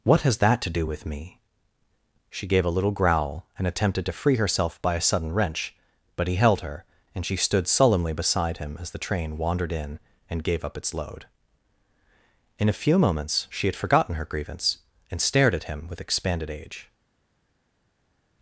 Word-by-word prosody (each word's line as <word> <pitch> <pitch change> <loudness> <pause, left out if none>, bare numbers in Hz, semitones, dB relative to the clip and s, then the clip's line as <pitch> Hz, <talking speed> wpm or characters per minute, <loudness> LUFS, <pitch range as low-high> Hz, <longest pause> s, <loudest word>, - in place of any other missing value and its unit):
"What 165 - +6
has 130 -7 +2
that 110 +3 +4
to - - -2
do 85 -1 -2
with 75 -1 -7
me?" 75 +4 -10 0.9
She - - -7
gave 95 0 +4
a 85 - 0
little 95 +4 +1
growl 85 -5 +1
and 95 - -2
attempted 95 0 -1
to 95 - -3
free 135 - +2
herself 95 -5 0
by 90 -1 0
a 85 - -3
sudden 80 -3 +2
wrench, 95 -7 -1 0.4
but 90 - -2
he 90 - -1
held 110 -1 +5
her, - - -10 0.3
and 90 - -6
she 95 - -2
stood 95 0 +2
sullenly 95 -12 +5
beside 85 +2 0
him 75 +1 -8
as 90 -1 -9
the - - -9
train 80 -6 -4
wandered 85 +1 -2
in 75 -1 -7 0.3
and 85 -1 -5
gave 85 0 -1
up - - -7
its - - -3
load. - - -8 1.3
In 105 - +3
a - - +2
few 155 - +2
moments 80 - +2
she - - -2
had - - -1
forgotten 85 - +2
her 80 0 -5
grievance 75 0 -2 0.3
and 85 - -4
stared 135 +1 +5
at - - -4
him 75 +2 -9
with 90 - -10
expanded 85 -4 -1
age. 75 +1 -11
85 Hz, 185 wpm, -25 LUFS, 80-100 Hz, 1.3 s, What